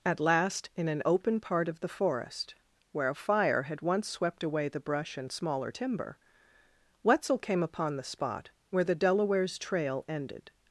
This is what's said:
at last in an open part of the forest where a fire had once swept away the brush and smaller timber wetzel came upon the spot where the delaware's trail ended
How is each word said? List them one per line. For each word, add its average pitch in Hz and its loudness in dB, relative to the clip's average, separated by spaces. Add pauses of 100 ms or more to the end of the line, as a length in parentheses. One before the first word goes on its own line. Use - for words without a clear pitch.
at 170 2
last 165 2
in 170 -2
an 151 -2
open 190 2
part 170 0
of 165 -6
the 180 -6
forest - -2 (380)
where 139 0
a 139 -2
fire 165 2
had 147 -8
once 180 0
swept - -2
away 151 0
the 143 -6
brush 147 -4
and 131 -8
smaller 135 -4
timber - -6 (840)
wetzel 262 4
came 180 2
upon 156 -2
the 131 -6
spot - -6 (180)
where 180 2
the 175 2
delaware's 190 2
trail 139 -2
ended 147 -8 (200)